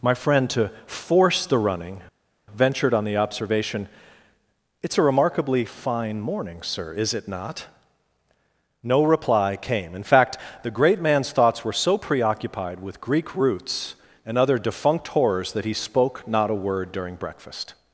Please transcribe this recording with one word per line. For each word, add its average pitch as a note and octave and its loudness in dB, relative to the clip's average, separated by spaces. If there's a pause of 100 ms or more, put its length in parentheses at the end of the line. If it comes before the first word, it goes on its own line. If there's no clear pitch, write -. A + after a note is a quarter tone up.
My B2 4
friend, C3+ 2
to G#2+ 0 (160)
"force - 2
the C3 2
running," F#2 -2 (540)
ventured C3 2
on G#2+ 2
the G#2 0
observation G#2+ -2 (920)
"It's - -4
a F#3+ 4
remarkably C#3 2
fine A2+ -4
morning, A2 -8
sir, E2 -8
is G#2 -2
it G#2+ -6
not?" F#2+ -8 (1160)
No C3 4
reply A2+ 2
came. F#2 -4
In G2 -8
fact, - 4 (240)
the A#2 -4
great D3+ 2
man's D3 0
thoughts A#2 4
were A2 -4
so G3 0
preoccupied G#2+ -2
with F#2+ -12
Greek D3+ -2
roots, - -2 (280)
and A2+ -2
other C3 4
defunct C#3+ 0
horrors, G2 0
that G#2 -4
he A2 -2
spoke - 0
not G#2+ 0
a G#2 -2
word F#2+ -2
during F2+ -8
breakfast. - -12 (200)